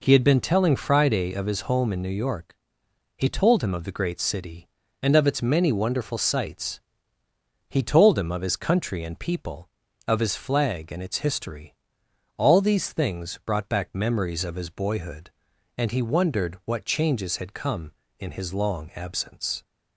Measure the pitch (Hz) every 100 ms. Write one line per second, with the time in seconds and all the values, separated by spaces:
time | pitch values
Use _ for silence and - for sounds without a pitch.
0 | - 135 127 131 - 185 185 131 - 143
1 | 147 104 90 95 98 104 - 127 123 92
2 | 92 98 131 92 - _ _ _ _ _
3 | _ _ 135 - 202 220 104 87 87 -
4 | 92 85 - 101 87 82 _ _ _ _
5 | 139 151 143 - 120 156 180 104 113 127
6 | - 113 - 139 87 - - - _ _
7 | _ _ _ _ _ _ _ 139 - 151
8 | 208 123 85 87 92 - - 180 - 90
9 | 82 85 - 175 - 76 - _ _ _
10 | - 113 110 - - 139 139 85 80 87
11 | 92 - 147 - - 76 76 _ _ _
12 | _ _ _ - 117 180 196 208 - -
13 | 127 87 85 - - 107 - 104 - 92
14 | 110 117 90 85 90 85 85 - 98 110
15 | 82 76 82 _ _ _ _ - 117 123
16 | 117 151 180 110 87 85 - 117 - -
17 | 156 120 92 - 92 - 143 101 78 _
18 | _ _ 92 92 90 98 104 85 78 -
19 | 90 - - - - - _ _ _